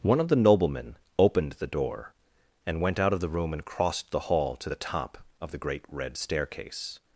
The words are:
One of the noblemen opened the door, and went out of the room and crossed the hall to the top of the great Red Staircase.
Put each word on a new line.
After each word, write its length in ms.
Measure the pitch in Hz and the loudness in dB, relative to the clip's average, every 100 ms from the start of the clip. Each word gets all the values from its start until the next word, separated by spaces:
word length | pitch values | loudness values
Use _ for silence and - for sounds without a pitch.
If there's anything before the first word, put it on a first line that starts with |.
One 160 | 98 139 | 4 2
of 100 | 165 | 4
the 60 | |
noblemen 600 | 143 107 104 82 65 60 - _ - | 6 8 8 4 -2 -10 -18 _ 4
opened 340 | 98 - 73 | 6 4 -2
the 140 | - 69 | -6 -6
door, 480 | 73 65 55 - _ _ _ _ _ | -2 -2 -4 -14 _ _ _ _ _
and 160 | - 82 | -6 0
went 180 | 90 92 | 0 2
out 140 | 98 | 2
of 60 | 95 | 2
the 100 | 85 | -2
room 240 | 85 82 | -2 -2
and 100 | 76 | -6
crossed 460 | - - 90 - - | -8 -2 -2 -2 -4
the 220 | - - | -6 0
hall 240 | 85 69 | 0 0
to 140 | 65 - | -4 -8
the 100 | - | -8
top 400 | - 85 67 - - _ | -4 -6 -6 -12 -20 _
of 100 | 82 | -12
the 80 | 69 | -8
great 240 | 73 69 - | -6 -8 -10
Red 280 | 71 65 60 | -8 -8 -8
Staircase. 840 | - 78 73 - - - - - _ | -4 -4 -4 -8 -14 -12 -14 -16 _